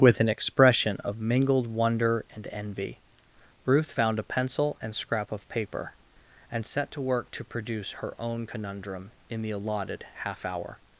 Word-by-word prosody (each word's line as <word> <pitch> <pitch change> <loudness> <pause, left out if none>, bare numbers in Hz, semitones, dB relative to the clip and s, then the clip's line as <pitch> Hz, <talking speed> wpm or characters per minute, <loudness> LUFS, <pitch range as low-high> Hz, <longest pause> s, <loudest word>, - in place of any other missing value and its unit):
With 125 -3 +10
an 115 0 +5
expression 115 -2 +6
of 105 +2 -4
mingled 125 +1 +3
wonder 115 0 +2
and 105 - -11
envy, 100 -2 -6 0.7
Ruth 145 +4 +4
found 110 -1 +2
a 110 - -1
pencil 130 +5 0
and 110 0 -6
scrap 110 -1 -1
of 100 -1 -7
paper, 110 -4 -4 0.6
and 115 -2 -2
set 145 +4 -1
to 145 - -6
work 130 -2 -1
to - - -5
produce 110 -3 -5
her - - -6
own 115 0 -4
conundrum 100 -3 -8 0.2
in 115 -1 -4
the 110 -1 -3
allotted 105 -1 -4 0.2
half - - -5
hour. 90 -1 -5
115 Hz, 165 wpm, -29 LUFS, 105-120 Hz, 0.7 s, With